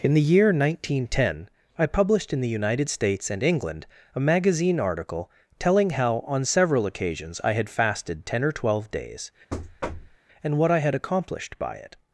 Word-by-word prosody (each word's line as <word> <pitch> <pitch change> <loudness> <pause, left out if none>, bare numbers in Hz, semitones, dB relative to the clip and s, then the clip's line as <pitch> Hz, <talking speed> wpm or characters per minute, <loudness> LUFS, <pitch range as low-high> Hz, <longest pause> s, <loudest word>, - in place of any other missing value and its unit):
In 145 - +4
the 150 -1 +5
year 200 +6 +7
nineteen 145 -4 0
ten 105 - -1 0.3
I 165 - +3
published 200 +4 +1
in 140 - -1
the 125 - -1
United 115 +6 -1
States 100 -8 -1
and 100 +3 -5
England 125 - 0 0.3
a - - -3
magazine 175 +3 +3
article 85 - -4 0.3
telling 190 +2 +4
how 120 -5 0
on 135 -2 -2
several 140 - +3
occasions 85 -4 -6
I - - +3
had 110 -1 -2
fasted 100 -7 -2
ten 115 +3 -2
or 155 - +2
twelve 110 -6 -2
days, - - -9 1.1
and 150 -1 0
what 165 +1 +4
I 170 -1 +4
had 145 -1 +1
accomplished 185 +6 -4
by - - -6
it. - - -18
135 Hz, 175 wpm, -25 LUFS, 105-165 Hz, 1.1 s, year